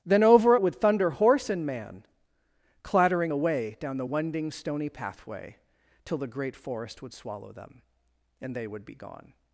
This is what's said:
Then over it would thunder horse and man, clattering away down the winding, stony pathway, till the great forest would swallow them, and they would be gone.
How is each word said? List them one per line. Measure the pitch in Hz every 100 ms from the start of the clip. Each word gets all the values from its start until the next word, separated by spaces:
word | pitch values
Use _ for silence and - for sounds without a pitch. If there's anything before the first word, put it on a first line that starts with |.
Then | 170 202
over | 220 233 233
it | 240
would | 190
thunder | - 214 214 180
horse | 135 220 269 -
and | 185
man, | 151 123 104 92 _ _ _ _ _ _ _ _
clattering | - 196 180 180 170
away | 143 160 147 110 110
down | 147 135
the |
winding, | 127 147 160 160 156
stony | - - 147 147
pathway, | - 104 - - 101 98 - _ _ _ _
till | - 151
the | 131
great | 120 135 -
forest | - 117 117 -
would | 131
swallow | - 120 104 104
them, | 95 101 120 _ _ _ _ _ _
and | 127 123
they | 110
would | 104
be | 101
gone. | - - 50 - _ _